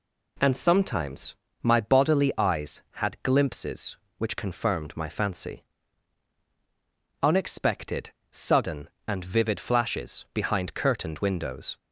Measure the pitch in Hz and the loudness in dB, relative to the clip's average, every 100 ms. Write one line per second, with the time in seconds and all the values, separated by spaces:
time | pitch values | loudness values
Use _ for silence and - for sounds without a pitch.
0 | _ _ _ - 139 127 - 185 190 101 | _ _ _ 0 0 4 4 4 2 -2
1 | 73 69 - - _ _ 117 117 107 131 | -2 -4 -6 -10 _ _ 2 2 6 4
2 | 139 147 143 - 98 82 76 - _ - | 6 4 2 2 0 0 -2 -4 _ -4
3 | 104 - - 135 143 - 78 - - - | -4 -2 2 4 2 0 -4 -4 -6 -8
4 | _ _ 113 - 101 - 113 87 76 - | _ _ -6 -2 -6 -2 0 0 -4 -6
5 | 78 - 104 90 - - _ _ _ _ | -6 -2 -4 -2 -8 -8 _ _ _ _
6 | _ _ _ _ _ _ _ _ _ _ | _ _ _ _ _ _ _ _ _ _
7 | _ _ 147 180 185 - 120 101 - 76 | _ _ 2 2 0 0 0 -2 -4 -6
8 | - _ _ - - 143 92 76 71 _ | -6 _ _ -4 2 2 2 -8 -10 _
9 | - 98 90 107 110 95 - 120 117 - | -6 -6 0 0 2 -2 0 0 0 -6
10 | 62 - - - - 101 92 - 143 120 | -6 -10 -6 -4 -2 -2 -2 -2 -2 0
11 | 82 78 101 90 71 65 - - _ | -4 -2 0 0 -4 -6 -8 -10 _